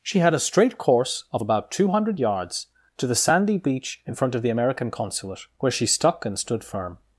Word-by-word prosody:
She 200 - +1
had 170 -1 +5
a 155 - +2
straight 235 +6 +3
course 475 -3 +2
of - - -3
about - - -1
two 195 +1 +2
hundred 215 +1 0
yards - - -2 0.3
to 135 - -2
the 120 - 0
sandy 185 - +4
beach 135 -6 -4
in 120 - -8
front 130 0 -1
of 120 - -2
the 125 - +1
American 120 +1 -1
consulate, 95 -2 -7
where - - +1
she - - -1
stuck - - +3
and 100 -1 -5
stood 115 +2 -3
firm. 90 -3 -9
130 Hz, 215 wpm, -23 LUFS, 115-195 Hz, 0.3 s, had